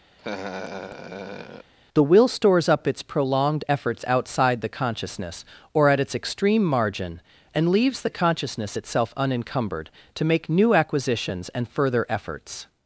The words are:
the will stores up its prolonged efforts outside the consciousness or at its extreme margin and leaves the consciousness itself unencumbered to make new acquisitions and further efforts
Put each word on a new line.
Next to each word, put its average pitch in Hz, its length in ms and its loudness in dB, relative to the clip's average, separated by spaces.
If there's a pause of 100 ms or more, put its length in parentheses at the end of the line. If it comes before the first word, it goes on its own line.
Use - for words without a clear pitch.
(1900)
the 151 100 4
will 202 260 8
stores 185 400 2
up 151 180 2
its - 160 -4
prolonged 139 640 0
efforts 131 400 -2
outside 127 540 0
the 110 80 -6
consciousness 101 760 -6 (300)
or 147 160 4
at 139 100 4
its 135 160 -2
extreme 208 480 0
margin 104 600 0 (320)
and 165 160 4
leaves 233 320 2
the 226 80 -2
consciousness 151 680 -2
itself 117 400 -2
unencumbered 120 760 -4 (260)
to 156 100 -2
make 165 240 0
new 202 260 4
acquisitions 123 760 -2
and 120 180 -4
further 123 400 0
efforts - 580 -8 (200)